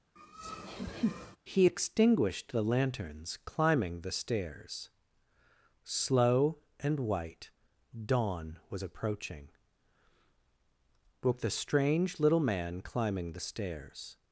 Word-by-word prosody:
He 190 -2 +6
extinguished 220 +5 +4
the 115 -3 +1
lanterns, 110 - -1
climbing 130 - +2
the 95 - -7
stairs. 90 - -4 0.9
Slow 130 +4 +4 0.2
and 145 +1 0
white, 85 -9 -4 0.4
dawn 100 -9 -1
was 100 -1 -5
approaching. 90 -4 -6 1.7
Woke 125 -1 +1
the 115 - -1
strange 155 - +1
little 155 +2 +6
man 90 - -1
climbing 95 -7 -3
the - - -10
stairs. - - -7
115 Hz, 90 wpm, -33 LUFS, 90-145 Hz, 1.7 s, He